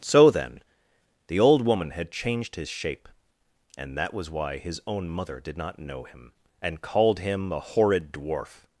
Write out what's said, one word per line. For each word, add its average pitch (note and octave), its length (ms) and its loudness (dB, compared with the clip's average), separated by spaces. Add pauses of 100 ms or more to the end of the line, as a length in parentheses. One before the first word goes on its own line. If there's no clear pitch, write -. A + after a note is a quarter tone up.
So, D3 280 10
then, B1+ 320 -6 (640)
the E2+ 120 -2
old C3+ 220 6
woman G#2 300 0
had E2 180 -8
changed A#2 460 -6
his D#2 140 -10
shape, - 380 -8 (720)
and C2+ 220 -12
that - 160 -6
was E2+ 160 -8
why D2+ 260 -6
his E2+ 300 -10
own G2+ 200 -6
mother E2 320 -8
did D2+ 180 -12
not E2 200 -10
know C#2 280 -12
him, A#1+ 280 -20 (260)
and E2 220 -6
called G#2+ 380 2
him F#2+ 320 -4
a D2+ 80 -4
horrid F#2+ 520 2
dwarf! D2 540 -8 (160)